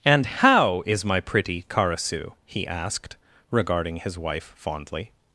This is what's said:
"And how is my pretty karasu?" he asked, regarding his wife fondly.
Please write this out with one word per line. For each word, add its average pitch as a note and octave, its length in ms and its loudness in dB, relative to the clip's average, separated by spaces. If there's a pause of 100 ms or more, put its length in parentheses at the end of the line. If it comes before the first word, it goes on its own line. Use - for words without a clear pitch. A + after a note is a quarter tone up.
"And C#3+ 220 4
how B2 640 4
is G2+ 160 0
my F#2+ 160 2
pretty F2+ 440 -2
karasu?" - 720 -2 (100)
he - 240 -8
asked, E2+ 480 -8 (340)
regarding F2 460 0
his E2+ 200 -8
wife D#2+ 380 -6
fondly. D#2 580 -8 (220)